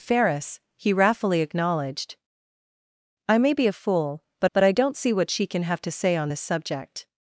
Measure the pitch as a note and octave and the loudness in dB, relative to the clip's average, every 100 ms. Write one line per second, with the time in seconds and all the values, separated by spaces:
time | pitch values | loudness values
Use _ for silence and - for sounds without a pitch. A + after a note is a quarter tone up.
0 | - A#3+ G#3+ D3 - - _ _ G#3 F#3+ | 0 2 2 0 -6 -10 _ _ 0 4
1 | G3 - G3+ F3 D#3 E3+ E3+ E3 C#3 C3+ | 4 2 0 0 0 -2 0 -2 -4 -8
2 | - - _ _ _ _ _ _ _ _ | -14 -18 _ _ _ _ _ _ _ _
3 | _ _ - A3+ C4+ D4 A#3 - - F3+ | _ _ 0 2 2 2 0 0 0 0
4 | D3 D3 _ _ F#3 G3 G3 F#3+ C4+ - | 0 -6 _ _ 0 4 4 4 0 0
5 | B3 G3 E3 - G3 F3 E3+ F3 - - | 0 0 -2 -2 -2 -2 -4 -4 -6 -2
6 | F#3+ E3+ D3 D3 - E3 - C#3+ - - | 0 0 -2 -6 -4 -4 -4 -8 -8 -16
7 | - _ | -18 _